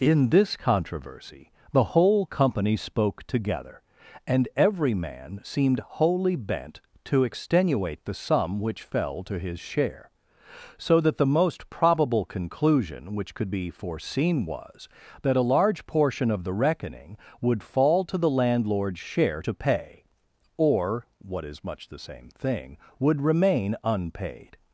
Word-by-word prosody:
In 140 -2 +5
this 195 - +5
controversy - - -4 0.2
the - - +4
whole 195 +4 +5
company 110 -6 +1
spoke 105 -1 -2
together, 105 -8 -4 0.4
and 130 -2 +2
every 165 - +3
man 85 +2 -7
seemed 135 -3 +1
wholly 180 +3 +1
bent 80 - -7 0.2
to 135 -2 +3
extenuate 130 - 0
the - - -5
sum 95 +5 0
which 110 +1 -4
fell 95 - -4
to 95 +1 -6
his 85 0 -7
share; - - -3 0.7
so 165 0 +4
that 155 -1 +2
the 145 - +4
most 160 +5 +1
probable 155 - +3
conclusion 105 - -1
which 100 -4 -6
could 105 -3 -5
be 90 -3 -4
foreseen 125 - -2
was, 80 - -11 0.4
that 135 -1 +2
a 125 -1 +3
large 185 +5 +3
portion 140 -6 +1
of 100 -5 -2
the 90 - -4
reckoning 110 - -2 0.2
would 120 -4 0
fall 150 +8 +3
to 185 +1 -4
the 165 -2 +2
landlord's 110 - 0
share - - -1
to - - -4
pay, - - -2 0.5
or 130 -7 +1
(what 90 -4 -8
is 75 0 -13
much - - -9
the - - -16
same 60 0 -14
thing) 65 +3 -5 0.2
would 145 +2 +2
remain 160 - +2
unpaid. 95 -7 -5
120 Hz, 145 wpm, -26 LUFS, 95-155 Hz, 0.7 s, In